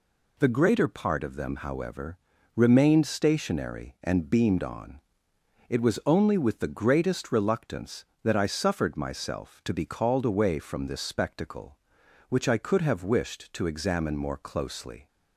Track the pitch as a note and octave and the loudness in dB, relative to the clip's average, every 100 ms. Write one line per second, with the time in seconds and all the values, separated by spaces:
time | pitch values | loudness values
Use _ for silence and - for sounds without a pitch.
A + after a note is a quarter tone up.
0 | _ _ _ _ C#3 A#2+ F3+ A#3 D#3 - | _ _ _ _ 2 4 2 4 0 -2
1 | F#2+ D2 C#2 C2+ C2 C#2 C#2 C2 A#1+ A#1 | -2 -2 -4 -6 -6 -6 -8 -8 -8 -10
2 | D2 F2 _ _ _ - A#2+ B2 D3+ D#3 | -12 -12 _ _ _ 2 6 8 8 6
3 | D3 - D3+ D#3 - D#2 B1 A#1 A#1+ _ | 2 0 0 0 -2 -4 -4 -8 -14 _
4 | - F2+ D2 A#2 A#2 F#2 C#2 A#1 G#1+ C#2 | 0 0 4 4 4 2 -2 -8 -16 -20
5 | _ _ _ _ _ _ _ A#2+ A#2 - | _ _ _ _ _ _ _ 0 0 0
6 | - F3 G#3 G3+ A#2 - D#2+ D2 G#2+ D3 | 2 4 4 4 0 0 -6 -2 2 2
7 | F3 F3+ - A#2 G2+ A2+ - B1+ A1+ - | 2 -4 -2 0 0 -2 -6 -12 -10 -16
8 | _ _ A2+ G#2 G2+ - G3 - F#2+ D2+ | _ _ -2 0 0 0 -2 0 -4 -2
9 | C2+ C2+ - G#1+ G#1+ - - F#2 D#2+ - | -8 -8 -8 -8 -12 -10 -6 -4 -4 -2
10 | A#2 C3 A#2+ G2 G#2 D2+ - C#2+ C2+ C2+ | 0 0 0 2 2 0 -4 -8 -6 -6
11 | - - F2+ - D#2+ A#1+ G1+ _ _ _ | -6 -4 -6 -6 -12 -12 -16 _ _ _
12 | _ _ _ B2+ - A2+ - F#3+ D#3 G2 | _ _ _ -2 0 -2 0 0 2 -2
13 | F2+ A#2 - - - - F2 D#2 F#2 F2 | 0 0 -2 -12 -16 -4 -4 -2 -2 0
14 | D#2 D2 C#2+ C#2+ - - C2+ - B1 A1+ | -2 -2 -4 -6 -6 -6 -6 -10 -14 -16
15 | _ _ _ | _ _ _